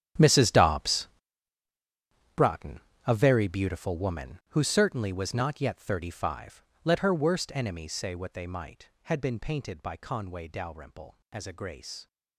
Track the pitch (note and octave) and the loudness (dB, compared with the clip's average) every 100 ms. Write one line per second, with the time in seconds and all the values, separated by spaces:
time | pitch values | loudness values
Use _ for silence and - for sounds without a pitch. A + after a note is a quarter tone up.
0 | _ - D#3 - A2+ - E2 D2 - - | _ 6 8 8 6 8 6 4 -2 -4
1 | - _ _ _ _ _ _ _ _ _ | -4 _ _ _ _ _ _ _ _ _
2 | _ _ _ - B2+ D#2+ D2+ B1 _ _ | _ _ _ 0 0 0 -12 -14 _ _
3 | - A2 C#3 B2 G2 F#2+ F#2+ F2+ G2 E2+ | -2 4 6 6 2 0 -2 -2 -6 -4
4 | G2 E2 C2 - _ D#3 C#3+ - G#3 C3 | -4 -4 -10 -16 _ -2 2 2 2 0
5 | G#2 F#2 F#2+ A#2+ C3+ - C3 G2 - F#2 | -4 -4 -4 -2 -4 -2 -4 -4 -6 -4
6 | E2+ - E2+ C#2+ - - _ _ D#3+ E3+ | -6 -6 -6 -6 -14 -20 _ _ 0 2
7 | G3 E3+ D3+ F3+ - C3+ A2+ E2+ D#2 - | 2 2 2 0 -4 -4 -4 -6 -10 -8
8 | G2 F2 F#2 - F2 F2+ D2+ - - _ | -8 -8 -10 -10 -10 -10 -12 -16 -20 _
9 | - D#3 C3 A#2 - D3+ - E2+ F2+ E2 | -6 -4 -2 -4 -4 -6 -6 -10 -10 -10
10 | - B2 F#2+ F2 E2 G2+ F2 D#2 C2 D#2+ | -8 -8 -6 -10 -10 -10 -10 -12 -18 -18
11 | - _ _ A2 G2 F2 G2 C2+ - - | -20 _ _ -12 -12 -10 -12 -10 -14 -16
12 | - _ _ | -18 _ _